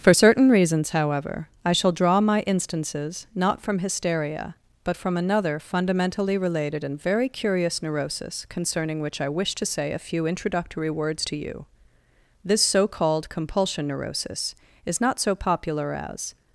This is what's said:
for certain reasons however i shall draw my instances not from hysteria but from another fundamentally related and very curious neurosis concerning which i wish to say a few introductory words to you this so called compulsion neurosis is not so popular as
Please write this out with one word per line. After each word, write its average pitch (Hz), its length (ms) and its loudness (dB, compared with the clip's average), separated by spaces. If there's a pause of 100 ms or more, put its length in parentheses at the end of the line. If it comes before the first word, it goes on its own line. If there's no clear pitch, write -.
for 180 140 8
certain 233 360 8
reasons 165 420 4
however 151 580 -2 (160)
i 175 80 2
shall 185 180 4
draw 180 300 4
my 214 220 2
instances 165 920 -4
not 185 300 0
from 202 160 0
hysteria 165 760 -4 (300)
but 175 120 -2
from 180 200 -2
another 180 420 0
fundamentally 185 800 0
related 151 460 -2
and 143 180 -6
very 226 260 0
curious 185 540 -2
neurosis 151 680 -6
concerning 160 520 -4
which 147 200 -6
i 139 80 -2
wish 180 280 -2
to 208 100 -4
say 147 240 -4
a - 80 -4
few 165 260 -4
introductory 165 680 -4
words 156 360 -4
to - 120 -4
you 147 280 -8 (800)
this 208 180 2
so 196 240 4
called 156 440 0
compulsion 165 560 -2
neurosis - 680 -6 (300)
is 175 160 -4
not 247 180 2
so 202 160 0
popular 151 600 -2
as - 420 -10 (180)